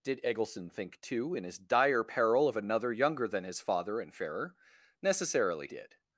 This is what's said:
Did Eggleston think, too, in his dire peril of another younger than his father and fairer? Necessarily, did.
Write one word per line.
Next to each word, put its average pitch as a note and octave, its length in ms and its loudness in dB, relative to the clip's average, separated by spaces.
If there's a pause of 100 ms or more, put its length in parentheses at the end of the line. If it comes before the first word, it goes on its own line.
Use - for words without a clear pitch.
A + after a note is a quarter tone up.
Did C3 200 -2
Eggleston G#2+ 460 -2
think, F#2 320 -10
too, C3+ 340 -2
in A2 80 -4
his F2+ 160 -10
dire A#2+ 440 4
peril A#2+ 440 4
of A#2 100 0
another A2 340 0
younger B2+ 360 0
than G2 160 -2
his F2+ 180 -8
father G2+ 380 0
and E2+ 140 -10
fairer? F#2+ 420 -6 (460)
Necessarily, G#2+ 680 0
did. - 300 -14 (220)